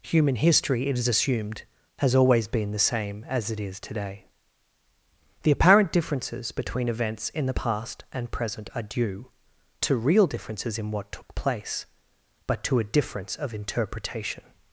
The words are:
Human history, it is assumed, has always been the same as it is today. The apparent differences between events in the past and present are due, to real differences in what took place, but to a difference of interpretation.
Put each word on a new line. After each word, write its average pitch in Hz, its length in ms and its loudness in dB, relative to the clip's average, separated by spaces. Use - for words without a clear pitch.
Human 147 320 4
history, 135 520 2
it 135 100 0
is 120 100 0
assumed, 113 560 0
has 127 160 4
always 127 320 6
been 107 240 0
the 104 80 -2
same 104 480 -2
as 113 240 -2
it 104 80 -4
is 98 200 -6
today. 101 460 -8
The 156 80 4
apparent 190 400 6
differences 120 600 -4
between 127 380 -2
events 113 400 -4
in 151 160 -4
the 127 80 0
past 117 600 -2
and 123 200 -4
present 107 440 -4
are 117 80 -2
due, 107 480 -2
to 139 120 4
real 160 320 4
differences 110 500 -6
in 107 140 -4
what 104 200 -4
took - 240 -16
place, - 500 -4
but 113 180 -2
to 127 140 2
a 113 40 2
difference - 520 -2
of 123 180 -6
interpretation. 107 920 -6